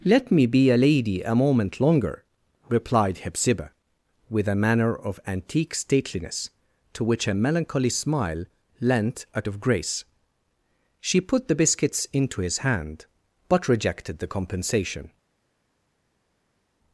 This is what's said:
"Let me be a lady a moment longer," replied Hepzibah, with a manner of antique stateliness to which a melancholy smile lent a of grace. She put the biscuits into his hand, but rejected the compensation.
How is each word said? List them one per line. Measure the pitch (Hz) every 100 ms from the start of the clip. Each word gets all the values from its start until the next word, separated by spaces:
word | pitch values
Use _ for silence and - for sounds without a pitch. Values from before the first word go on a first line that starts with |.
"Let | 180 247 254
me | 175 123
be | 131 131
a | 120
lady | 139 151 113 92
a | -
moment | 117 139 127 98 -
longer," | 135 165 92 - _ _ _ _ _
replied | 117 - 120 101 90
Hepzibah, | - - - 95 76 _ _ _ _ _ _
with | 110 101
a |
manner | 101 107 117 113
of | - 110 95 -
antique | 95 - 151 160
stateliness | - - 139 131 - 82 - - _ _ _ _
to | -
which | 113 113 -
a |
melancholy | 98 123 165 156 139 123
smile | - 143 151 92 80 - _ _ _
lent | 120 123 107 - -
a | 110 104
of | 101
grace. | 131 101 - - - _ _ _ _ _ _ _ _ _
She | - 185
put | 180 262 -
the |
biscuits | 156 160 - 143 - -
into | 139 135 -
his | 90 -
hand, | 135 107 78 78 - _ _ _ _
but | 180 -
rejected | 117 98 85 - 80
the | 87
compensation. | 101 92 92 90 113 87 - 67 _ _ _ _ _ _ _ _ _ _ _ _ _ _ _ _ _ _